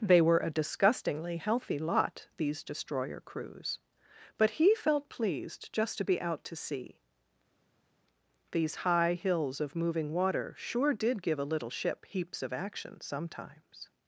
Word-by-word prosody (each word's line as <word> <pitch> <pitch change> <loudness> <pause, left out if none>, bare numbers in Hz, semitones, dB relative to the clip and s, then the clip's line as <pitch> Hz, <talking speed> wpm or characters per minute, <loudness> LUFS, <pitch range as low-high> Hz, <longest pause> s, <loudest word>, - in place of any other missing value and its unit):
They 180 -4 +9
were 165 0 +7
a - - -1
disgustingly 165 - +2
healthy 215 - 0
lot, 160 +3 0
these 150 -2 -1
destroyer - - -4
crews. - - -6 0.6
But 220 0 +5
he 340 - +7
felt 295 -9 +1
pleased 200 - -4
just 220 0 0
to 200 - -1
be 185 -2 +2
out 170 -3 -3
to 165 - -7
sea. 140 -5 -6 1.5
These 160 -2 -1
high 175 -1 +4
hills 165 -7 0
of 150 +2 -3
moving 165 -2 0
water 185 +2 0
sure 285 +5 +2
did 220 -2 0
give 160 -5 0
a 140 - 0
little 145 -6 -2
ship - - -2
heaps 180 -6 -4
of 130 -1 -4
action 195 +10 -6
sometimes. 150 0 -9
170 Hz, 150 wpm, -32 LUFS, 155-205 Hz, 1.5 s, They